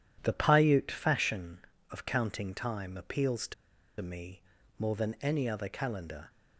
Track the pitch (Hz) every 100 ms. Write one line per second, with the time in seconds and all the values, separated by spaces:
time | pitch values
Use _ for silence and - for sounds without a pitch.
0 | _ - - - - 151 156 139 - -
1 | - 139 - 101 85 90 - _ _ -
2 | - 131 110 - 98 92 123 107 95 92
3 | - - 135 120 - - _ _ _ -
4 | 90 87 87 92 _ _ _ _ 110 107
5 | 110 - 143 151 123 107 101 - 135 101
6 | 82 78 76 _ _